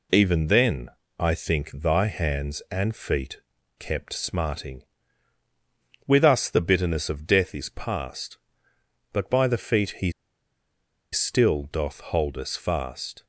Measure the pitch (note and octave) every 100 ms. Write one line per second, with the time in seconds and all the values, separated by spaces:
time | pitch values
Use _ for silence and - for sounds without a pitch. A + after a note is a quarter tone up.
0 | _ G2 F#2+ E2+ D#2 G#2+ B2 C#2 A#1 _
1 | _ - E2 D#2+ - D#2 C#2+ C#2 D#2+ E2
2 | G#2+ - D#2+ C#2+ C#2+ C#2+ - F#2 G#2 A2+
3 | - D2 C2 - _ _ _ _ - D2+
4 | - - - F2+ D#2 C#2+ C#2+ C2 _ _
5 | _ _ _ _ _ _ _ _ _ _
6 | - C#3 D3+ B2+ - - F2 F#2 F2 D#2+
7 | - D2 D2+ F#2+ F2+ - - - - F#2+
8 | C2 - - - _ _ _ _ _ _
9 | _ G#2 - B2+ C3 A#2 - A2 G2+ -
10 | F2+ - _ _ _ _ _ _ _ _
11 | _ - - - A2+ D2 D2 D#2 D2 -
12 | - E2+ D2+ C2 C2+ - - D#2+ B1+ -
13 | - -